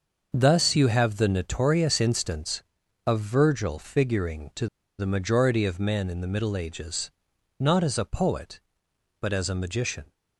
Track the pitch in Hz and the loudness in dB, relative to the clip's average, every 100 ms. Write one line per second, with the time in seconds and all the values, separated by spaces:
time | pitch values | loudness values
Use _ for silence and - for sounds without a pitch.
0 | _ _ _ 131 131 170 - 156 131 117 | _ _ _ 2 4 4 2 4 4 4
1 | 117 104 107 95 - - 135 165 160 - | 2 2 2 2 -2 -2 0 2 2 2
2 | 117 117 - 80 80 - _ _ _ _ | 2 0 -4 -6 -8 -10 _ _ _ _
3 | - 113 104 127 151 135 101 78 - 143 | -2 -2 0 2 4 2 -4 -6 -4 -2
4 | 131 110 85 78 73 - - _ _ - | 0 0 -2 -6 -12 -6 -8 _ _ -6
5 | 98 98 90 117 131 113 101 87 101 104 | -2 -2 0 2 4 2 0 -2 -2 -2
6 | 95 87 90 101 110 98 82 82 92 - | -4 -4 -4 -2 -2 -4 -6 -10 -8 -8
7 | - _ _ _ _ _ 135 185 165 117 | -8 _ _ _ _ _ 2 2 2 -2
8 | 117 - 185 95 - - _ _ _ _ | -4 0 0 0 -8 -20 _ _ _ _
9 | _ _ 104 98 92 92 90 110 123 - | _ _ -2 -2 -2 -4 -2 -2 -4 -6
10 | 78 _ _ | -14 _ _